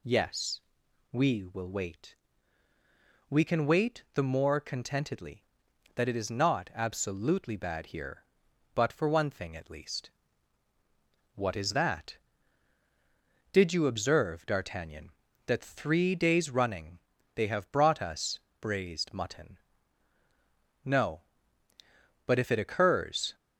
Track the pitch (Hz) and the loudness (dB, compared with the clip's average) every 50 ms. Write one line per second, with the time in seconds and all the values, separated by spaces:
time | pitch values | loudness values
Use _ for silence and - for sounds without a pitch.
0 | _ 120 120 110 85 - - - - - - - _ _ _ _ _ _ _ _ | _ 2 2 2 2 0 -6 -8 -8 -8 -8 -10 _ _ _ _ _ _ _ _
1 | _ _ - 120 135 139 120 107 92 90 92 95 92 90 95 101 92 87 85 _ | _ _ -2 2 2 2 2 0 -4 -8 -8 -8 -8 -4 -4 -4 -4 -4 -8 _
2 | - - - _ _ _ _ _ _ _ _ _ _ _ _ _ _ _ _ _ | -20 -20 -20 _ _ _ _ _ _ _ _ _ _ _ _ _ _ _ _ _
3 | _ _ _ _ _ _ 139 151 165 - 170 160 147 139 160 180 220 247 _ - | _ _ _ _ _ _ 2 2 4 4 2 0 4 4 4 4 4 0 _ -10
4 | _ _ _ 147 139 131 131 131 139 139 143 147 - - - 123 117 - - 139 | _ _ _ -2 0 2 2 2 2 2 2 0 -2 -4 -8 -8 -6 -4 -4 -4
5 | 151 - 120 - 85 76 - - _ _ _ _ _ _ _ _ _ _ _ - | -4 -4 -8 -8 -10 -14 -14 -16 _ _ _ _ _ _ _ _ _ _ _ -2
6 | 120 123 117 117 107 - 117 120 156 170 139 92 90 - - 110 113 113 - - | -2 0 0 -2 -4 -4 0 2 2 2 2 0 -4 -10 -6 -4 -4 -4 -2 -4
7 | - 104 98 98 107 139 180 196 - - 110 92 - 87 82 82 78 - - 80 | -4 -4 -4 -2 0 0 0 0 -2 -6 -8 -6 -4 -6 -6 -6 -8 -8 -10 -8
8 | 71 67 - - _ _ _ _ _ _ _ _ _ _ _ 120 120 113 - - | -8 -8 -12 -14 _ _ _ _ _ _ _ _ _ _ _ 0 0 0 0 -2
9 | 156 151 151 160 151 143 - - 90 82 80 80 - - 82 76 78 - - - | -2 2 2 2 0 0 -6 -8 -12 -10 -10 -14 -14 -14 -16 -16 -12 -10 -12 -12
10 | - - _ _ _ _ _ _ _ _ _ _ _ _ _ _ _ _ _ _ | -12 -14 _ _ _ _ _ _ _ _ _ _ _ _ _ _ _ _ _ _
11 | _ _ _ _ _ _ _ - 98 95 90 101 98 98 101 135 170 156 92 80 | _ _ _ _ _ _ _ -4 -4 -2 -2 -2 -4 -2 0 0 0 0 -2 -4
12 | - - - _ _ _ _ _ _ _ _ _ _ _ _ _ _ _ _ _ | -8 -18 -20 _ _ _ _ _ _ _ _ _ _ _ _ _ _ _ _ _
13 | _ _ _ _ _ _ _ _ _ _ - 190 196 170 175 175 156 135 120 110 | _ _ _ _ _ _ _ _ _ _ 6 6 6 6 4 2 2 2 2 0
14 | 107 127 151 156 117 85 82 87 - - 107 95 92 - - 95 85 80 76 76 | 2 4 4 4 2 0 -4 -10 -4 -2 -2 -2 -2 -4 -8 -8 -8 -8 -12 -14
15 | 80 82 _ _ _ _ _ _ _ - 120 113 - - - - - 147 156 170 | -16 -18 _ _ _ _ _ _ _ -2 -2 -2 -2 -12 -18 -8 -2 2 2 4
16 | 180 185 190 175 170 165 165 175 165 147 123 127 123 117 101 85 80 80 87 85 | 4 2 2 2 2 4 4 2 2 2 0 0 0 2 -2 -8 -10 -14 -18 -20
17 | _ _ _ _ _ _ _ - 110 101 110 104 - _ - 139 147 160 156 - | _ _ _ _ _ _ _ -2 -2 0 0 -4 -4 _ 2 4 4 4 4 2
18 | 101 85 78 - - - - - _ _ _ _ - 110 104 98 92 87 82 78 | -4 -8 -6 -6 -6 -8 -8 -10 _ _ _ _ -4 -4 -2 -2 -4 -6 -6 -6
19 | - - - 95 87 - - - 80 78 - _ _ _ _ _ _ _ _ _ | -6 -6 -4 -6 -6 -6 -8 -16 -18 -20 -20 _ _ _ _ _ _ _ _ _
20 | _ _ _ _ _ _ _ _ _ _ _ _ _ _ _ _ _ 131 135 135 | _ _ _ _ _ _ _ _ _ _ _ _ _ _ _ _ _ 2 2 2
21 | 113 90 80 82 _ _ _ _ _ _ _ _ _ _ _ - _ _ _ _ | 2 2 -2 -8 _ _ _ _ _ _ _ _ _ _ _ -20 _ _ _ _
22 | _ _ _ _ _ - 123 120 123 - 123 107 101 - - - 180 185 147 95 | _ _ _ _ _ 0 2 2 4 2 2 0 0 -2 2 4 6 6 6 2
23 | - - - - - - - _ _ _ _ | 0 -4 -4 -4 -4 -6 -8 _ _ _ _